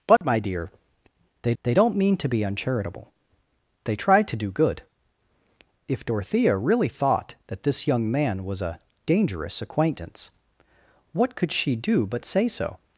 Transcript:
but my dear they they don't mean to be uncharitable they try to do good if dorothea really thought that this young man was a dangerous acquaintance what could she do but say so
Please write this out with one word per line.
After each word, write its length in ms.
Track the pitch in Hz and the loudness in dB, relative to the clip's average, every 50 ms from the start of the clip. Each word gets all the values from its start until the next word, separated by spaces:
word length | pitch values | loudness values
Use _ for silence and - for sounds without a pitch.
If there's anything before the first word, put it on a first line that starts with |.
| _ | _
but 180 | - 202 - 175 | 6 4 6 6
my 140 | 139 117 113 | 2 0 0
dear 320 | 98 101 92 87 82 - - _ _ _ _ _ _ _ _ _ _ _ _ _ | 0 -2 -4 -4 -6 -8 -12 _ _ _ _ _ _ _ _ _ _ _ _ _
they 100 | - 120 117 - - | -2 -2 -2 0 0
they 100 | 120 | 2
don't 240 | 120 170 220 240 185 | 4 4 4 4 4
mean 200 | 202 190 196 196 185 | 2 2 2 2 0
to 100 | - 127 | 0 -2
be 160 | 120 110 104 | 0 0 0
uncharitable 680 | 98 98 98 - 131 131 113 95 85 - - - _ _ _ _ _ _ _ _ _ _ _ _ _ _ _ _ | -2 -4 -4 -4 -4 -2 -2 -4 -6 -8 -10 -18 _ _ _ _ _ _ _ _ _ _ _ _ _ _ _ _
they 120 | - 107 | -4 -4
try 260 | - - - - 208 | -2 4 4 4 4
to 140 | 214 - - | 4 0 -4
do 140 | 107 107 98 | -4 -4 -4
good 320 | 95 - 156 117 80 - - _ _ _ _ _ _ _ _ _ _ _ _ _ _ _ - _ _ _ _ | 2 2 2 2 2 -4 -12 _ _ _ _ _ _ _ _ _ _ _ _ _ _ _ -20 _ _ _ _
if 180 | - 131 - - | -6 -6 -6 -4
dorothea 520 | - 113 104 98 - - 226 254 175 104 | -4 -4 -4 -4 -2 0 2 2 2 2
really 320 | 95 107 147 226 247 196 117 | 2 2 0 2 2 0 -2
thought 460 | - - 139 135 117 - - - - _ _ | -2 -2 0 2 2 0 -2 -10 -20 _ _
that 160 | - 110 - | -12 -12 -2
this 240 | - 147 135 - - | -2 0 0 2 2
young 240 | 151 131 120 113 110 | 2 0 0 0 0
man 340 | 120 143 151 127 98 95 95 | 0 0 0 -2 -2 -4 -6
was 160 | 95 98 92 | -6 -6 -4
a 180 | 95 85 85 - _ _ _ _ _ | -4 -6 -6 -8 _ _ _ _ _
dangerous 560 | - 165 208 214 123 98 82 76 - - - | 0 2 2 2 0 -2 -4 -6 -4 -4 -6
acquaintance 680 | - - - - 156 160 127 - 85 73 _ - - - _ _ _ _ _ _ _ _ _ _ _ _ _ _ _ _ | -6 -4 -2 0 0 0 -2 -4 -10 -12 _ -12 -12 -12 _ _ _ _ _ _ _ _ _ _ _ _ _ _ _ _
what 220 | - 170 240 254 - | -2 -2 -2 0 0
could 180 | - 180 151 | -4 -2 -2
she 220 | - - - 147 123 | -2 -2 0 -2 -2
do 320 | 113 - 214 226 165 107 | -2 0 0 2 2 2
but 180 | 95 117 120 - | 0 -4 -4 -4
say 240 | - - 185 233 240 | 0 0 0 0 0
so 300 | - - 87 82 - - _ _ _ | -2 -4 -4 -6 -6 -12 _ _ _